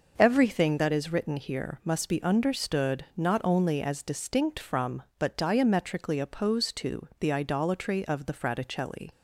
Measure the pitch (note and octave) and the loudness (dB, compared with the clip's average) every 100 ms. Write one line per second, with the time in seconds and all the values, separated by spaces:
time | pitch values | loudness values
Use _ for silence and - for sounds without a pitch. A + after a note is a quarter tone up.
0 | _ - A3+ C4 A#3+ - D#3+ D3 D3+ D3+ | _ 4 6 6 4 4 2 4 2 0
1 | D3+ E3 - C#3+ - C3 - - D#3+ D#3+ | 0 -2 -2 -6 -4 -6 -6 -6 -4 -4
2 | - - F3+ G#3+ C#4 B3+ - D3 C3+ C3+ | -2 -2 2 2 2 -2 -2 0 0 -2
3 | - - E3+ A3 F3+ F3+ F3+ C#3+ C#3+ C#3+ | -6 -2 0 2 4 4 4 0 -2 -4
4 | - C#3+ - B3+ D#4 D4+ - C3+ B2+ C3 | -6 -8 -2 0 0 -4 -4 -2 -2 -6
5 | - _ D3 - E3 A3+ B3+ F#3 - F3 | -12 _ -4 -2 0 4 4 2 0 -8
6 | - D3 C#3+ - G#3 A3+ - - C3+ - | -4 -2 -4 -2 0 0 -2 -4 -6 -6
7 | D#3+ - D#3 C#3+ C#3+ C#3 E3 F#3 - F#3+ | -10 -4 -2 0 -2 0 0 -2 -2 -4
8 | F#3+ C#3+ - D3 B2+ A#2+ B2+ - C3 - | -2 -4 -4 -4 -4 -2 -6 -6 -6 -8
9 | - _ | -14 _